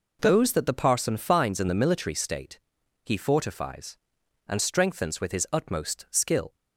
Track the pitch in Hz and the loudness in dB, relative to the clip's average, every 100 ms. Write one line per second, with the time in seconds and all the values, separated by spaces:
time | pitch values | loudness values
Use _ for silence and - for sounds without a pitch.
0 | _ _ 151 196 247 - 143 123 139 123 | _ _ 4 6 4 2 0 2 2 2
1 | - 110 - 175 120 95 92 92 147 180 | 0 -4 2 2 2 0 0 2 2 0
2 | - 76 - 71 67 - _ _ _ _ | -2 -6 -6 -6 -8 -20 _ _ _ _
3 | - 101 - 151 110 - 67 65 - - | -4 -2 2 0 0 -8 -8 -8 -16 -20
4 | _ _ _ _ - 101 - - 185 - | _ _ _ _ -6 -4 0 0 0 0
5 | 82 - 95 92 - 160 - 80 78 - | -6 -4 -4 -4 -2 -4 -2 -6 -4 -10
6 | - - - 160 - _ _ | -4 -4 0 -2 -2 _ _